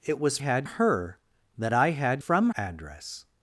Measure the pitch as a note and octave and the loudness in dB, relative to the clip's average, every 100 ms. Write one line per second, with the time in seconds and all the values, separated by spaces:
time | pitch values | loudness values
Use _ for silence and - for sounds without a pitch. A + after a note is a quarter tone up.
0 | - D3+ D3 C3+ C#3 B2+ C#3 - A3+ A2 | -2 0 0 -2 0 0 -2 0 2 2
1 | F2 - _ _ _ - A2+ A#2+ D3+ D3 | -2 -12 _ _ _ -6 2 4 4 2
2 | C3+ C#3 - F3 A#3+ A3 G2 D#2+ D2+ D2+ | 0 0 2 2 2 0 -6 -8 -14 -14
3 | - - _ _ | -14 -16 _ _